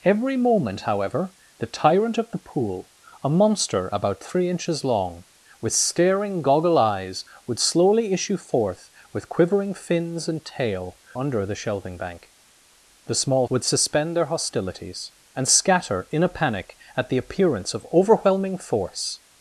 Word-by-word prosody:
Every 220 +9 +2
moment, 225 - +1
however, 110 - -3 0.2
the - - -5
tyrant 200 +9 +2
of 230 0 -2
the 180 - -6
pool, 95 - -6 0.3
a 135 - 0
monster 195 - +2
about 100 -1 -2
three 180 -1 -1
inches 170 -4 -3
long, 90 -9 -2 0.4
with - - -3
staring 190 +1 +2
goggle 160 +4 +4
eyes, 95 -4 0 0.2
would 120 -3 -5
slowly 200 +5 +4
issue 185 +1 -1
forth - - -3 0.2
with - - -8
quivering 195 +3 +1
fins 170 -1 -3
and 160 -3 -4
tail 90 -5 -5 0.2
under 125 -6 -2
the 105 +1 -6
shelving 95 -4 -7
bank. 85 -1 -11 0.7
The - - -3
small 130 -2 +2
would 125 - 0
suspend 155 +3 +2
their 165 -2 +2
hostilities, 100 - -5 0.2
and 130 0 -3
scatter 180 - +4
in 155 +3 0
a 180 - +4
panic - - -4 0.2
at - - -2
the 130 - +1
appearance 180 +6 -1
of - - -8
overwhelming 195 0 +4
force. 185 - -4
165 Hz, 150 wpm, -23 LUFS, -, 0.7 s, goggle